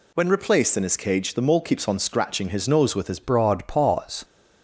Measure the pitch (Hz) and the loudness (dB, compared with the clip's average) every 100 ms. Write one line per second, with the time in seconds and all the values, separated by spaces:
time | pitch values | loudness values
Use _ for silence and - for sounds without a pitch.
0 | _ - 175 190 - 190 113 107 95 - | _ -2 2 0 4 2 4 0 -2 -2
1 | 104 95 95 - 131 165 - 135 - 98 | 0 0 0 -2 2 2 2 -2 0 -2
2 | - 117 - - 95 101 110 151 127 101 | -2 -2 -2 -4 -4 -4 2 2 2 0
3 | 92 90 - 123 110 92 - 151 139 87 | -4 -6 0 2 2 0 -2 0 2 0
4 | - - - _ _ _ | -6 -14 -16 _ _ _